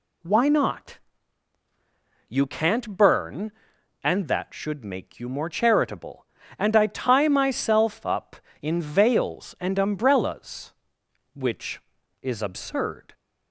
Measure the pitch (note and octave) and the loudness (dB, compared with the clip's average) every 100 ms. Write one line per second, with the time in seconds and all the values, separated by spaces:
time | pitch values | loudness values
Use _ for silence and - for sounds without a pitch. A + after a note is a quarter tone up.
0 | _ _ E3 G#3 C#4+ D4+ A3+ - - - | _ _ 0 2 4 4 2 -2 -12 -20
1 | _ _ _ _ _ _ _ _ _ _ | _ _ _ _ _ _ _ _ _ _
2 | _ _ _ B2+ C#3 - D#3 A3+ A3+ F#3 | _ _ _ -2 -2 -2 -2 -2 -6 4
3 | G3+ A2+ E2 A#2 G#3+ _ _ _ _ _ | 6 6 -2 -8 -8 _ _ _ _ _
4 | C#3+ F#3 D3 F#2 F2+ - D3+ D3+ A2 F#2+ | -2 -2 0 -2 -2 -10 -8 -6 -6 -8
5 | - - A#2+ C3+ D#3+ - A#3 G3+ B2 F#2 | -10 -12 -8 -6 -6 0 2 4 0 -4
6 | D#2+ - _ _ - - G#3 G#3+ G#3 - | -10 -14 _ _ -20 -4 2 4 2 -2
7 | - C4 D4+ C#4 C4+ - - G#3+ A3 - | 2 4 4 2 2 -2 2 2 2 -2
8 | F#2 G2 _ - _ _ D3+ E3+ D3+ D#3 | -4 -4 _ -20 _ _ -4 -2 0 2
9 | A3 A#3 G2 E2 - - F3+ F#3+ G3 G3 | 4 2 -2 -6 -16 -8 -4 -2 -2 0
10 | B3 C#4 A2 D#2+ - - - _ _ _ | 2 2 0 -4 -14 -18 -18 _ _ _
11 | _ _ _ C#3 C3 A2 - - _ _ | _ _ _ -4 -4 -2 -10 -12 _ _
12 | _ _ C3 A2 G#2 F2+ - C#4+ G#2+ C#2+ | _ _ -8 -4 -6 -8 -8 -4 -4 -8
13 | - _ _ _ _ | -18 _ _ _ _